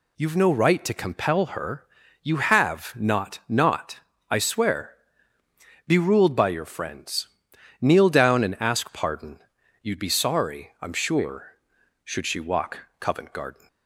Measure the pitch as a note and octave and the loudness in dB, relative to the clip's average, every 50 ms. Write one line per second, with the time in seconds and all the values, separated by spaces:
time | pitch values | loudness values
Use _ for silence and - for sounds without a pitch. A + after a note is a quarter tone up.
0 | _ _ _ - D3+ D#3+ D#3 F#3 F#3+ F#3 D3+ A2+ A2 C#3+ F#3 D#3+ - - A2+ - | _ _ _ -4 -4 -2 2 4 4 4 4 6 4 4 4 2 0 -6 -6 -6
1 | - F#2+ F2 - - - D#3 F#3 F#3+ - - - C#2+ E2 C3 - _ _ _ _ | -6 -8 -6 -2 -2 0 0 0 0 -2 -4 -8 -6 -8 -8 -10 _ _ _ _
2 | _ _ _ _ _ C#3+ D#3+ D3 C3+ - A3 G#3+ D3+ F2 D#2+ D#2 - - - A#2 | _ _ _ _ _ -4 -2 -2 2 2 4 4 2 0 -4 -8 -12 -16 -8 -4
3 | G#2+ G#2+ G#2+ G2+ G2 F#2+ - - _ - A2+ A#2+ D3+ D#3+ - - - - - - | 0 0 0 0 -2 -4 -10 -20 _ -2 2 2 4 2 2 -2 -6 -14 -20 -20
4 | _ _ _ _ _ _ - G#3+ - - - A3+ A#3 G#3 - D2 - - _ _ | _ _ _ _ _ _ -2 -2 -2 -2 -2 0 0 0 0 -2 -8 -14 _ _
5 | _ _ _ _ _ _ _ _ _ _ _ _ _ - - _ _ - E3+ F3+ | _ _ _ _ _ _ _ _ _ _ _ _ _ -20 -20 _ _ 2 2 2
6 | E3+ F#3 G#3 G#3+ F#3+ E3+ B2+ A2+ G#2+ G2 F2+ D#2+ D#2+ - - - E2+ D#2 D2 C#2 | 4 4 4 4 4 4 4 2 2 2 0 -4 -8 -10 -8 -8 -8 -8 -10 -14
7 | - - - - - _ _ _ _ _ _ _ - - _ _ B2 C3 E3 F#3+ | -14 -8 -8 -8 -8 _ _ _ _ _ _ _ -20 -20 _ _ 2 4 6 6
8 | G3 F#3 D3+ D3 B2+ B2+ B2 B2 A2+ F#2+ G2 - A2+ A#2 A#2+ - - - - - | 6 6 6 4 4 6 4 2 2 0 -2 -2 -2 -2 -2 -2 -4 -8 -6 -4
9 | - E2 D2+ D2 - D2+ C#2+ - _ _ _ _ _ _ _ _ _ G#2+ G2 F2+ | -4 -4 -4 -6 -10 -16 -16 -18 _ _ _ _ _ _ _ _ _ -8 -6 -6
10 | G2 F2+ - - - B2+ D#3 E3+ A2+ D#2+ D2 C#2+ C#2 - _ _ - - F2+ - | -4 -4 -2 -2 0 0 0 -2 -2 -4 -6 -12 -16 -20 _ _ -12 -8 -6 -6
11 | - - E3 C#3+ F#2 C#2 C2+ C2+ - - _ _ _ _ _ _ _ _ _ _ | -4 -2 0 -2 -2 -2 -8 -12 -16 -20 _ _ _ _ _ _ _ _ _ _
12 | _ - - G2 F2 - - F2+ D#2+ E2 F2+ E2 D#2 - - - - _ _ _ | _ -8 -8 -6 -6 -6 -6 -6 -4 -2 -2 -2 -2 -6 -12 -18 -18 _ _ _
13 | - F2 - - - - _ - C#2+ C#2 C2+ _ - _ _ _ _ | -4 -4 -4 -4 -10 -14 _ -12 -12 -12 -14 _ -20 _ _ _ _